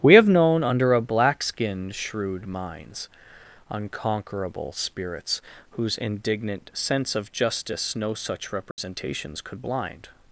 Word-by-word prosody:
We - - +12
have 225 -1 +13
known 165 -4 +7
under 125 0 +4
a 120 - +5
black 115 +5 +3
skin 95 -4 -2
shrewd 100 -2 -5
minds, 90 -5 -9 0.6
unconquerable 105 -3 -5
spirits, 90 -2 -3 0.3
whose 115 -3 -1
indignant 105 -2 -4
sense 135 -4 0
of 105 -1 -6
justice - - -1
no 110 0 -2
such - - -6
representations 90 0 -6
could - - -13
blind. - - -5
105 Hz, 120 wpm, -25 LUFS, 95-120 Hz, 0.6 s, have